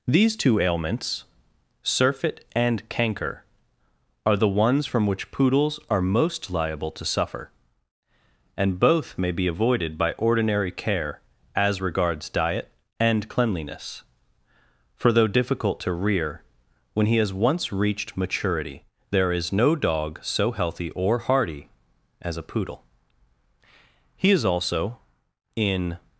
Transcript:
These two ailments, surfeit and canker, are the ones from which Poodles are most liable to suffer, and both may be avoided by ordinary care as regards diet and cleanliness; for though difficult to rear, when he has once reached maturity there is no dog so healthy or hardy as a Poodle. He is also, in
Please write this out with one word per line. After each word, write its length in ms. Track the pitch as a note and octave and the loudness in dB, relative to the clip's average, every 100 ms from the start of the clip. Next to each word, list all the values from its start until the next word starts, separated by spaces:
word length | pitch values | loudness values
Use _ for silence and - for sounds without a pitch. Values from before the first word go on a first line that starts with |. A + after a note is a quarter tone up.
| - | 4
These 280 | D#3+ A3 | 4 4
two 240 | A3 C3+ G#2+ | 4 2 4
ailments, 640 | F2+ E2+ D#2+ A#2+ - - - _ _ _ _ _ | 2 0 -2 -4 -4 -10 -12 _ _ _ _ _
surfeit 640 | - - C3 C#3 - - _ A#2+ | -6 2 0 2 -4 -4 _ 0
and 320 | A#2+ A2 - | 2 0 -4
canker, 560 | - A#2 G#2 D2 - _ _ _ _ _ _ _ _ | -2 -2 -2 -6 -8 _ _ _ _ _ _ _ _
are 120 | G#2+ G#2 | 0 4
the 120 | G#2 | 2
ones 380 | G2 A2+ C#3 C#3+ | 4 2 2 0
from 200 | A#2+ G#2 | 0 2
which 240 | F#2+ - | 0 -6
Poodles 480 | - C3 C3+ D3+ - - | 0 2 4 0 -4 -2
are 100 | G2+ | 0
most 500 | F#2 G#2+ E3+ - - | 2 2 0 -2 -4
liable 400 | F2 D#2+ D#2 D#2+ | -2 -2 -4 -6
to 120 | - | -6
suffer, 480 | - - F2 - - _ _ _ _ _ _ _ _ _ _ - | -4 -2 -2 -6 -14 _ _ _ _ _ _ _ _ _ _ -2
and 240 | G2 F#2 | -2 4
both 380 | A#2+ E3 - - | 4 4 -2 -2
may 120 | F2+ | -2
be 160 | E2+ F2+ | 0 -2
avoided 520 | E2+ A#2 A#2+ E2 D#2 | 0 0 2 -2 0
by 140 | E2 | -2
ordinary 580 | - A2+ A#2 A2 G#2 F#2+ | 0 0 2 2 0 -2
care 480 | - - F#2+ D2 - _ _ _ | -4 -2 -2 -4 -8 _ _ _
as 280 | - G2+ F#2 | 0 0 0
regards 500 | F#2 E2+ F2 D#2+ - | -2 0 0 -2 -4
diet 400 | F2 E2 F#2+ - _ _ _ | -2 0 -2 -6 _ _ _
and 280 | A2+ A2 - | 2 2 -2
cleanliness; 800 | - A#2+ F2 C#2+ - - - _ _ _ _ _ _ _ _ _ _ | -2 0 -2 -6 -10 -14 -16 _ _ _ _ _ _ _ _ _ _
for 180 | A#2+ | 4
though 140 | A2+ A2 | 4 4
difficult 520 | A#2+ B2 C3 G#2 F2 | 2 0 -2 -2 -2
to 140 | - | -4
rear, 500 | F2 G2+ G2 D#2 D2 _ _ _ _ _ | -2 0 0 -2 -8 _ _ _ _ _
when 140 | - G#2+ | 0 2
he 100 | A2+ | 2
has 160 | G#2+ | 0
once 400 | F#2+ A#2 E3+ - | 0 0 0 -4
reached 460 | G2 G#2 G2+ - - | 0 0 -2 -6 -4
maturity 680 | A2+ - G2 E2 D2+ C#2 _ _ _ | -4 -2 -2 -2 -4 -12 _ _ _
there 200 | G2 F#2 | 0 2
is 180 | F2 E2+ | 0 -2
no 260 | G2 B2+ D#3+ | 2 2 2
dog 440 | F#2+ D#2+ D#2 D#2+ | 0 0 -4 -8
so 300 | - - G#2+ | -8 -2 -2
healthy 380 | A2 E2+ - E2+ | 0 -4 -4 -8
or 300 | - F#2 A#2 | -2 -2 0
hardy 500 | - C3+ G2 D2 - _ _ _ _ _ | 0 0 0 -6 -14 _ _ _ _ _
as 160 | F2 E2 | -8 -8
a 60 | |
Poodle. 420 | - A2+ F#2+ C2+ _ _ _ _ _ _ _ _ _ - _ _ _ _ | -6 -4 -4 -8 _ _ _ _ _ _ _ _ _ -20 _ _ _ _
He 120 | F#3+ | 2
is 140 | F#3+ | 4
also, 560 | G#2+ F2 - E2 G2+ A#2+ _ _ _ _ _ - | 4 0 0 -2 -2 -6 _ _ _ _ _ -2
in 420 | G#2 F#2 F2 F2 _ | 0 0 -2 -4 _